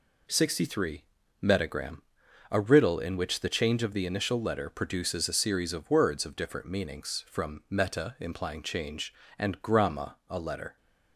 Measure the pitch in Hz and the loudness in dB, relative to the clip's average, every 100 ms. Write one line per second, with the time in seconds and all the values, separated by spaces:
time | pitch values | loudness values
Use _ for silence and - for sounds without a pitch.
0 | _ _ _ - 156 - 127 - 87 73 | _ _ _ 2 2 2 -2 -2 -4 -4
1 | _ _ _ _ 98 92 82 - 65 - | _ _ _ _ 4 4 2 -4 -6 -12
2 | _ _ _ - - 104 104 147 104 85 | _ _ _ -20 -2 0 8 8 8 2
3 | 90 92 92 - - - 113 117 113 98 | -2 -2 -2 -2 -2 0 2 2 0 -2
4 | 90 95 - 120 104 73 71 - 90 92 | -2 -2 -2 -2 -2 -4 -8 -6 -4 -2
5 | 85 87 82 78 110 95 85 82 - 156 | -2 -2 0 0 0 0 -2 -6 2 4
6 | 107 71 76 73 85 - 65 98 78 69 | 4 0 -8 -6 -6 -6 -6 -6 -6 -10
7 | - - - - 80 76 _ 98 95 - | -8 -8 -6 -6 -6 -8 _ 0 0 -2
8 | 82 - 85 85 82 78 - 90 76 76 | -6 -6 -8 -6 -6 -6 -6 -6 -6 -8
9 | - - - - 104 - - 110 98 73 | -10 -12 -20 -4 -4 -4 2 4 4 0
10 | 69 - _ 87 82 76 - - _ _ | -10 -12 _ -6 -6 -8 -10 -14 _ _
11 | _ | _